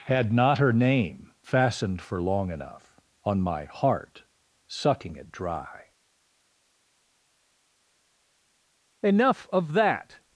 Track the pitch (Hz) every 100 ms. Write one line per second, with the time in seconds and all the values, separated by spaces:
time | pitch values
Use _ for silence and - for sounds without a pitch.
0 | - 131 113 117 127 139 139 113 127 135
1 | 87 - - _ - 131 127 - 101 90
2 | - 92 87 98 92 80 69 - _ _
3 | _ _ 107 101 90 78 71 - 135 110
4 | - - _ _ _ _ _ - 151 135
5 | 85 71 - - 90 80 65 - - _
6 | _ _ _ _ _ _ _ _ _ _
7 | _ _ _ _ _ _ _ _ _ _
8 | _ _ _ _ _ _ _ _ _ _
9 | 208 202 262 - - 185 160 165 208 110
10 | - - _